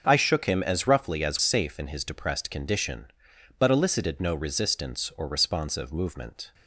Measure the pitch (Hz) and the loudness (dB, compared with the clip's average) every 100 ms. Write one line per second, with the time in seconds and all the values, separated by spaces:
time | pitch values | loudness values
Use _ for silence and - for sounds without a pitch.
0 | - 143 - 151 - 95 - 92 - 135 | 6 4 6 2 2 0 2 0 4 4
1 | - 80 76 - - - 73 - 71 73 | 2 -2 0 0 0 2 -2 -6 -8 -6
2 | - - - 71 - 80 71 104 - 60 | -8 -4 -4 -4 -6 -8 -2 -2 -2 -8
3 | 60 _ _ - - - 131 135 185 - | -12 _ _ -20 -20 0 4 4 4 0
4 | 85 71 87 78 76 - 107 - 67 60 | -2 0 -2 0 -2 -2 -2 -2 -6 -6
5 | - - 73 71 - 85 76 - 65 78 | -8 -6 -6 0 0 0 -2 -4 -4 -2
6 | 90 69 58 - - _ | -2 -4 -12 -14 -20 _